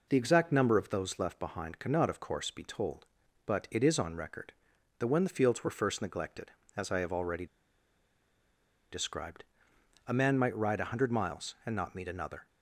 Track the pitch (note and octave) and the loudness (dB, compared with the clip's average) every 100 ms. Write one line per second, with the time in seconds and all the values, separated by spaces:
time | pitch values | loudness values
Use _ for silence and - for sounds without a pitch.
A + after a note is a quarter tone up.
0 | _ C3+ A#2 E3+ E3 C#3 B2+ G#2+ - G2+ | _ 0 6 4 6 4 6 6 4 -4
1 | F#2 - F2+ - F2 F#2 E2 - A2+ D#3 | -4 -2 -4 -4 -8 -6 -8 -8 -2 2
2 | A2+ - - D2 - - - - F#2+ C2+ | 2 0 -6 -6 -6 -10 -12 -4 -4 -4
3 | - _ _ _ - G2 - A2 C#3+ D#3+ | -18 _ _ _ -2 -2 -2 2 4 4
4 | E2+ E2 D#2+ - - _ _ _ _ _ | -2 -6 -10 -12 -16 _ _ _ _ _
5 | A#2+ D3+ F#3+ - B2+ A#2 A#2 - G2+ - | 0 2 0 4 4 4 -4 -2 -2 -2
6 | G2 E2+ D#2 - - - _ - F#2+ F#2 | -4 -4 -6 -8 -16 -20 _ -8 -2 -2
7 | F2 F2+ F2 E2+ F2+ _ _ _ _ _ | 0 -2 -2 -4 -8 _ _ _ _ _
8 | _ _ _ _ _ _ _ _ _ - | _ _ _ _ _ _ _ _ _ -8
9 | - - E2 - - _ _ _ _ _ | -6 -6 -10 -14 -20 _ _ _ _ _
10 | - B2 C3+ C3+ B2 G#2+ G#2+ G#2 F#2 A#2+ | -4 2 4 4 0 0 0 0 -2 0
11 | C3 A#2 F2+ D2 - - - G#2+ E2+ F#2 | 0 2 0 -4 -12 -10 -6 -4 -4 -6
12 | F2+ F2 D2+ C#2 - _ | -8 -6 -8 -10 -16 _